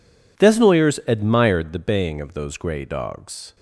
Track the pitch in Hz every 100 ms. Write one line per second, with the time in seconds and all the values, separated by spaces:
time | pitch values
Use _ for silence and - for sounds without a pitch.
0 | _ _ _ _ 202 220 220 165 156 -
1 | - 113 104 117 117 87 80 85 82 101
2 | 85 73 71 76 73 - 87 73 67 71
3 | 55 50 - - - _